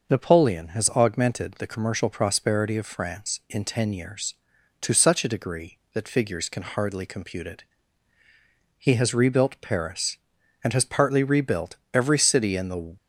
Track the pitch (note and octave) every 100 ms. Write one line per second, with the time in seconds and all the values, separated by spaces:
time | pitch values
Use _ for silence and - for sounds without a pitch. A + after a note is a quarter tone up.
0 | _ C3+ - E3+ C#3 E2+ D#2+ G2 G#2+ B2+
1 | A#2 A2+ B2 A#2 F2 - G2 - A2 A2
2 | A2 - G#2 - A#2 G#2+ G#2+ A2 G#2 -
3 | F2 F2 - - _ G#2+ F#2+ - G#2+ F#2+
4 | E2+ G#2+ - - _ _ _ _ - A#2
5 | D#3+ F3 B2 G#2+ F#2+ E2 E2+ _ _ A2
6 | - C3+ G#2+ F2 - - F2 - G#2 F#2+
7 | F#2 G#2 F2 F2+ E2+ E2 - _ _ _
8 | _ _ _ _ _ _ _ _ D3 A#2+
9 | A#2+ A#2+ B2+ B2+ C3+ - - F#2+ D#2+ F#2+
10 | - - _ _ _ _ - B2+ - -
11 | C#3 C3+ C3+ C#3+ C3+ F2+ E2 - _ B2+
12 | B2+ D3 - C3+ G#2+ F#2+ F#2 F2+ E2 F2+